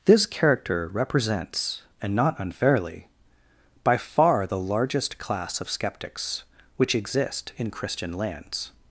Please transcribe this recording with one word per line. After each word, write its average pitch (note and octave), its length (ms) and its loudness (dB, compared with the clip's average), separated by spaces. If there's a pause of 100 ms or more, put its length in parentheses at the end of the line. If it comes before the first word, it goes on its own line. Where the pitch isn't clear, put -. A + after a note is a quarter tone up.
This G#3+ 200 8
character F#2 640 0
represents, A2 920 -2 (180)
and G2+ 140 -2
not B2+ 240 2
unfairly, F#2 680 0 (760)
by B2 140 4
far C#3+ 500 2
the G2 100 -4
largest G#2+ 640 -2
class F#2 420 -6
of - 80 -10
skeptics, - 720 -8 (340)
which - 180 2
exist - 640 -4
in A2+ 120 -4
Christian F2 480 -8
lands. - 540 -8 (180)